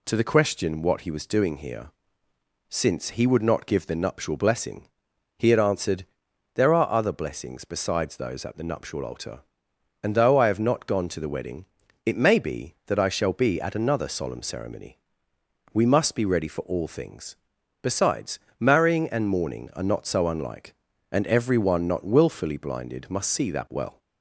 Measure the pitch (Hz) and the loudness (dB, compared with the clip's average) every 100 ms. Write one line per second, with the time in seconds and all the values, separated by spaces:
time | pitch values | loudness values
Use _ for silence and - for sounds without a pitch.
0 | - 110 113 156 151 - 82 78 82 - | -2 -2 4 4 4 -2 -4 0 0 0
1 | 92 76 - 107 92 73 73 57 69 _ | -2 -8 -2 0 0 -4 -10 -12 -14 _
2 | _ _ _ _ _ _ _ - 120 85 | _ _ _ _ _ _ _ 0 0 0
3 | - - 123 127 110 110 - 98 - 82 | -6 0 4 4 4 0 2 0 0 -2
4 | 92 - - 76 101 117 - 50 - _ | -2 -4 -6 0 2 0 -6 -12 -18 _
5 | _ _ _ _ 113 113 104 98 - 92 | _ _ _ _ 4 6 4 0 -2 -4
6 | - _ _ _ _ - 135 165 147 113 | -6 _ _ _ _ 0 2 4 2 0
7 | 107 80 76 67 65 64 - 85 - 85 | 0 -4 -6 -6 -12 -14 -12 -8 -2 -2
8 | 78 - 62 65 - - 85 78 - 73 | -2 -6 -8 -8 -10 -8 -8 -8 -8 -8
9 | 60 60 - 60 _ _ _ _ _ _ | -8 -10 -12 -14 _ _ _ _ _ _
10 | 104 104 120 139 117 98 110 - - 98 | 0 4 6 6 4 2 0 -2 -2 -2
11 | 87 80 76 69 60 67 92 _ _ _ | -2 -4 -4 -4 -8 -12 -16 _ _ _
12 | - 101 147 226 82 60 71 _ _ 101 | -2 2 4 4 0 -6 -10 _ _ 0
13 | 95 - 98 - 127 80 87 107 120 143 | 0 0 -2 2 0 0 -4 -2 -2 0
14 | 69 - 65 62 - 60 57 55 50 _ | -4 -6 -6 -6 -8 -8 -10 -12 -16 _
15 | _ _ _ _ _ _ _ 107 117 147 | _ _ _ _ _ _ _ 2 6 6
16 | 151 - 104 87 80 - - 90 78 - | 4 -2 0 0 0 -8 -4 -4 -4 -8
17 | 58 - - - _ _ _ _ 127 - | -12 -14 -18 -20 _ _ _ _ -6 2
18 | 175 110 - - _ _ 117 147 165 165 | 2 0 -8 -14 _ _ 4 6 4 0
19 | 160 113 104 92 80 57 60 - 95 101 | -2 -2 0 0 0 -6 -10 -4 0 -2
20 | - 98 85 80 64 - - _ _ _ | 0 0 0 0 -6 -10 -18 _ _ _
21 | _ 95 98 117 120 120 95 87 87 87 | _ -4 2 0 2 2 4 2 0 -2
22 | 90 127 165 - 82 73 71 64 62 64 | 2 4 4 0 -6 -4 -6 -6 -6 -10
23 | 67 95 - - 123 71 57 64 65 _ | -6 -4 -4 -2 -2 -4 -4 -6 -6 _
24 | _ _ | _ _